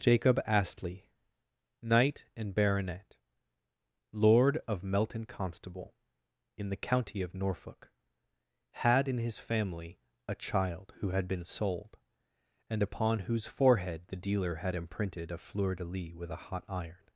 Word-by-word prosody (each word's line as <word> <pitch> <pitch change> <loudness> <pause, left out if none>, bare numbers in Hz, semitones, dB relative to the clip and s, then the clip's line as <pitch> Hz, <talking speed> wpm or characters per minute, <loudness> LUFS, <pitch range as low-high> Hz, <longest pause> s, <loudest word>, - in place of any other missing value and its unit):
Jacob 125 +1 +6
Astley, 95 -3 0 0.7
knight 120 +5 +4
and 105 -4 -6
baronet, 100 -4 +1 0.9
lord 115 +8 +7
of 105 -5 -2
Melton 110 +4 0
Constable, 90 -4 -8 0.6
in 100 -1 -5
the 100 - -5
county 125 -5 0
of 90 0 -5
Norfolk, 95 -1 -5 0.8
had 130 +3 +4
in 130 -2 0
his 115 -1 -3
family 90 -7 -3 0.3
a - - -2
child 95 0 -2
who 100 - 0
had 95 0 0
been 90 -2 -3
sold, 105 +3 -3 0.7
and 110 -1 -2
upon 110 0 0
whose 115 -2 0
forehead 90 - +3
the - - -7
dealer 95 -2 -1
had 90 +3 -3
imprinted 85 0 -5
a 85 - -4
fleur 95 +2 -2
de 90 - -7
lis 85 -1 -6
with 85 0 -8
a 80 - -9
hot 90 -1 -5
iron. 90 -1 -7
95 Hz, 140 wpm, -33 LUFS, 90-110 Hz, 0.9 s, lord